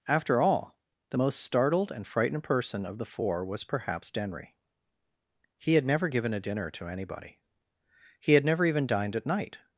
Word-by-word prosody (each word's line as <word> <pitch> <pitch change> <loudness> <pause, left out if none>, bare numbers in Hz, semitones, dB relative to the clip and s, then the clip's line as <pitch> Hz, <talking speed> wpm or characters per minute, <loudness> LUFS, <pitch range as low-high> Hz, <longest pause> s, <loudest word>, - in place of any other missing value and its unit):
After - - +2
all, - - +2 0.3
the - - -3
most 135 +2 +4
startled 160 +11 +3
and 105 -4 -10
frightened 120 +7 -1
person 100 -8 0
of 90 - -10
the - - -5
four 90 +2 -3
was 100 +3 -4
perhaps - - -4
Denry. 100 -7 -7 1.0
He 160 +1 +1
had 155 -4 +5
never 150 +6 +1
given 120 -4 -1
a 105 - -3
dinner 100 -4 -5
to 85 - -10
anybody. 90 +1 -10 0.8
He 150 - +3
had 145 -1 +8
never 160 +3 +3
even 150 -5 +2
dined 105 -1 -1
at - - -5
night. - - -3
120 Hz, 180 wpm, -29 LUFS, 100-150 Hz, 1.0 s, had